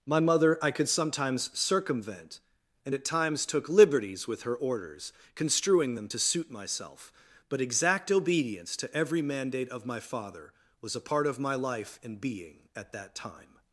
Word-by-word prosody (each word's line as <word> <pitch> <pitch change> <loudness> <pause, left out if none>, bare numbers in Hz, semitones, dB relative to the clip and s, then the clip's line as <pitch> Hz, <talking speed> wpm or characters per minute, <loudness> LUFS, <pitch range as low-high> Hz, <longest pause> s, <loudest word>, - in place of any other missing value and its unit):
My 155 +3 +2
mother 160 0 +5
I 150 - +3
could 150 +1 -1
sometimes 145 -6 0
circumvent, 110 - -2 0.5
and 135 - -1
at 135 0 -3
times 160 -1 0
took 145 -2 -2
liberties 120 - +6
with 115 - -6
her 120 0 -3
orders, 110 - -6 0.2
construing 155 -2 +3
them 105 -3 -9
to 120 - -7
suit 165 +9 +2
myself; - - -8 0.4
but 135 -1 -3
exact 175 +11 +2
obedience 155 - 0
to - - -6
every 160 +2 0
mandate 130 -3 -4
of 125 0 -11
my 120 -3 -6
father 110 -3 -10 0.3
was - - -6
a - - -7
part 150 0 0
of 135 -3 -3
my 140 0 -2
life 125 -5 -5
and 110 -4 -13
being 85 - -9
at - - -13
that - - -12
time. - - -14
135 Hz, 170 wpm, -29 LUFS, 115-160 Hz, 0.5 s, liberties